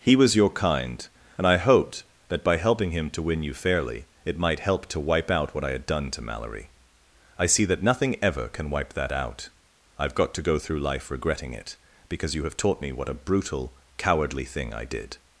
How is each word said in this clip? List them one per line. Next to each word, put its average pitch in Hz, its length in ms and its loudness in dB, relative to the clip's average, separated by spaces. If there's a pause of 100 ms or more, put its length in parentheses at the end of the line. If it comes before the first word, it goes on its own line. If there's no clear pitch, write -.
He 127 120 8
was 131 200 6
your 101 140 6
kind, 64 580 0 (300)
and 92 80 0
I 90 120 8
hoped 104 480 4 (240)
that 87 140 -4
by 85 140 4
helping 107 320 2
him 80 220 -2
to - 100 -6
win 80 220 0
you 73 100 -6
fairly 67 540 -2 (180)
it 80 140 -4
might 82 200 0
help - 280 0
to - 120 -4
wipe 80 300 0
out 80 240 0
what 69 100 -4
I 69 60 -4
had 65 160 -6
done 73 260 -2
to - 120 -10
Mallory. 55 480 -10 (680)
I 90 80 2
see 104 200 4
that 90 180 0
nothing 127 360 2
ever 71 280 0
can 73 240 -8
wipe 71 220 -4
that 69 180 -4
out. 65 380 -6 (500)
I've 73 160 -2
got - 180 0
to - 80 -6
go 78 160 0
through 73 300 -4
life 69 240 -4
regretting 69 420 -4
it - 220 -14 (340)
because 82 240 -4
you 76 120 -2
have 76 120 -6
taught - 240 0
me 71 100 -6
what 65 180 -6
a 69 120 -8
brutal, 78 540 -2 (220)
cowardly 73 480 0
thing 60 280 -8
I 57 120 -10
did. 53 320 -10 (240)